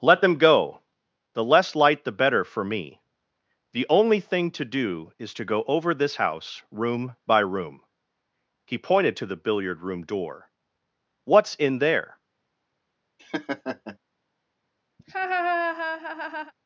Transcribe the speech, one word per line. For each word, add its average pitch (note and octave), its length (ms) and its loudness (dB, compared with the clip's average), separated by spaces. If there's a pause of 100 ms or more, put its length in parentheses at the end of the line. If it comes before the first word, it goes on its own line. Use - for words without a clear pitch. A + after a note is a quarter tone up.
"Let - 200 6
them F#3 160 4
go! B2+ 440 4 (520)
The A#2 100 -4
less D#3 320 4
light D3 300 4
the A#2 80 -4
better A#2 320 2
for - 180 -6
me. G2 380 -8 (720)
The B2 160 -4
only G#3+ 320 4
thing F3 300 -2
to D#3+ 140 -8
do G#2 540 -6
is A2+ 160 -12
to A2+ 120 -10
go G#2+ 220 -2
over D#3+ 280 0
this C#3 220 -4
house D#2+ 480 -6 (100)
room A#2+ 420 -6 (140)
by A2 120 6
room." F#2 420 -6 (800)
He B2+ 120 -8
pointed F3 400 0
to A#2+ 100 -8
the F#2 100 -6
billiard F#2 460 -4
room F2+ 220 -8
door. E2+ 460 -8 (720)
"What's G3+ 320 4
in C3+ 240 0
there?" C#3 400 -2 (4000)